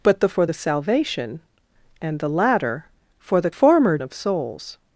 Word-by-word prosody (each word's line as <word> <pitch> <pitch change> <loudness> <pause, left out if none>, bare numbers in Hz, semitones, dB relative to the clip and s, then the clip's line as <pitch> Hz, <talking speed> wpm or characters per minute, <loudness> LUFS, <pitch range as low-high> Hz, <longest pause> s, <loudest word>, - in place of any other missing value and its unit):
But 200 -1 +4
the 200 - +3
for 180 -2 +1
the 165 -1 -1
salvation 165 - -2 0.6
and 155 -2 -6
the 150 -1 -3
latter 195 +12 0 0.3
for 185 -2 0
the 175 - -1
former 270 - +5
of 130 0 -10
souls. 170 - -6
175 Hz, 160 wpm, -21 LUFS, 155-215 Hz, 0.6 s, former